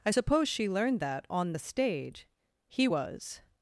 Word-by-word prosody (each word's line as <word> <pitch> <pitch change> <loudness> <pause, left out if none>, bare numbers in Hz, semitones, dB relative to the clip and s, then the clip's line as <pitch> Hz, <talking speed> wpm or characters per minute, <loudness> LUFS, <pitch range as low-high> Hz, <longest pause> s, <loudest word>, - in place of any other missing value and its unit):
I 210 - +4
suppose 285 +7 +4
she 220 -5 0
learned 220 +5 +1
that 135 -1 -4
on 180 -2 -1
the 160 - -4
stage." 260 - -3 0.4
He 260 -1 +3
was 255 - -2
220 Hz, 165 wpm, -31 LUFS, 180-260 Hz, 0.4 s, I